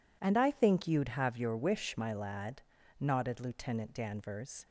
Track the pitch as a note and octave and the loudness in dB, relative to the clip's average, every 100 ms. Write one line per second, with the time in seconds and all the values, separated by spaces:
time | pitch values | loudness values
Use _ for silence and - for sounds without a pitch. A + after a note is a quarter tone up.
0 | _ _ F#3+ G#3+ C#4 - G#3+ F#3 - D#3 | _ _ 2 4 4 6 6 6 4 2
1 | B2 B2+ B2+ A#2+ A#2 A2+ D3+ G#3+ - - | 2 0 -2 0 -2 0 0 0 -4 -4
2 | A2+ G#2 G2+ G2+ G#2 B2+ - _ - - | -4 -4 -4 -6 -6 -10 -20 _ -20 -4
3 | C#3 C3 B2 A#2+ B2 - - A2+ A2 - | 0 0 0 -4 -8 -6 -4 -4 -4 -6
4 | A2 G#2 G#2 G#2 B2+ - - | -6 -6 -6 -8 -10 -14 -16